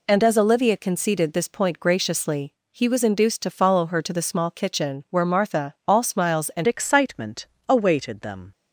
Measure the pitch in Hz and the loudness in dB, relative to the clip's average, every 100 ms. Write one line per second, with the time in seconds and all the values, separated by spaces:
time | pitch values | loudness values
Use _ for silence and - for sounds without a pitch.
0 | - 202 226 220 208 240 247 196 190 180 | 2 4 4 4 4 4 2 0 -2 -2
1 | - 190 160 175 - - 185 156 180 180 | -2 0 0 0 -4 -2 -2 0 0 0
2 | - 165 - 147 143 _ _ - 240 247 | -2 -4 -2 -4 -6 _ _ -4 -2 2
3 | 226 208 220 - 185 - 190 185 165 170 | 2 2 2 0 -8 0 2 2 0 -4
4 | - 175 - 185 170 - 190 - 147 139 | -2 -4 -2 -2 -4 -4 -6 -4 -4 -6
5 | - 180 175 180 208 156 143 _ - 208 | -4 -2 0 0 0 -2 -4 _ 0 2
6 | 240 - 175 160 156 - 160 - - 285 | 2 -2 0 0 -2 -2 -2 -2 0 2
7 | 269 - 107 110 - _ - 254 196 151 | 2 -6 -10 -10 -18 _ 0 2 4 0
8 | - 101 107 95 90 _ _ | -2 -10 -10 -12 -16 _ _